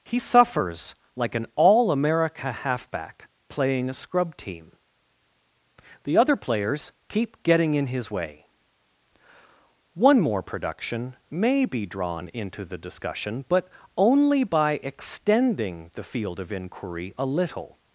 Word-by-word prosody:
He 240 - -2
suffers 230 - +3 0.2
like - - -2
an 115 -1 -2
All 215 +5 +7
America 150 -2 0
halfback 125 +1 -6 0.2
playing 130 -2 -1
a - - -7
scrub 180 +1 -3
team. 85 -4 -11 1.3
The 145 - -1
other 280 +4 +6
players 115 - -3 0.2
keep 225 +1 -3
getting 165 -2 +4
in 140 -2 +1
his 125 -4 -5
way. 80 -7 -7 1.5
One 260 +7 +7
more 105 - 0
production 125 +2 -6
may 250 - +2
be 120 - -4
drawn 90 -2 -6
into 100 +1 -8
the - - -10
discussion, 120 +6 -7
but 185 0 +2 0.3
only 275 +6 +5
by 155 - +2
extending 135 - -1
the - - -9
field 105 -8 -6
of 95 +1 -9
inquiry 90 -1 -8
a 135 - -2
little. 155 +4 -3
135 Hz, 125 wpm, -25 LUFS, -, 1.5 s, All